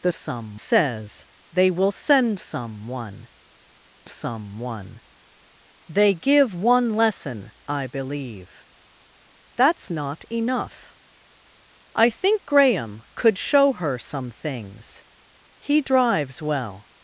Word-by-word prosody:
"The 180 - +2
some 110 -8 -5
says 120 - 0 0.3
they 185 +2 +4
will 190 +2 +1
send 240 -4 +3
some 110 -7 -6
one 120 -5 -9 0.8
some 105 -2 -7
one." 115 -5 -8 0.9
"They 200 +4 +4
give 275 - +3
one 235 +4 +3
lesson, 165 - -1 0.2
I 140 -2 -2
believe. 130 -7 -8 0.9
That's 270 - +3
not 150 -2 -5
enough. 230 +2 -4 1.0
I 230 +1 +5
think 395 - +1
Graham 205 - +3
could 220 -5 +3
show 280 -2 +4
her 145 -8 -3
some 125 +1 -4
things. 115 -6 -8 0.5
He 295 +1 +2
drives 230 - +1
well." 115 -10 -4
155 Hz, 105 wpm, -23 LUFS, -, 1.0 s, I